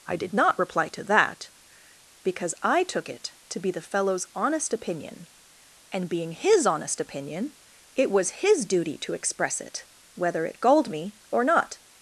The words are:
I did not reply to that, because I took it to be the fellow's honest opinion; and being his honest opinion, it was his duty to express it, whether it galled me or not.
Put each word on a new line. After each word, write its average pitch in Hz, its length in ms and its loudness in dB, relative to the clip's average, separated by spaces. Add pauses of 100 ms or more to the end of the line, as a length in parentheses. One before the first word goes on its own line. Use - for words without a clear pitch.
I - 80 -2
did 175 180 -6
not 285 240 4
reply 170 320 0
to - 140 -12
that, - 460 2 (720)
because 180 380 -4
I 294 220 2
took - 260 -4
it - 240 -12 (160)
to - 100 -8
be 180 120 -2
the 170 100 -6
fellow's 190 520 0
honest 294 400 -2
opinion; 175 560 -8 (640)
and 180 180 -4
being 170 220 -4
his 339 340 4
honest 160 340 0
opinion, 151 560 -8 (400)
it 262 140 2
was 196 200 2 (120)
his 381 240 4
duty 170 340 0
to - 140 -6
express - 480 -2
it, - 240 -12 (300)
whether 170 300 0
it - 160 -8
galled 277 280 6
me 160 280 -8 (140)
or 233 140 2
not. - 360 2 (220)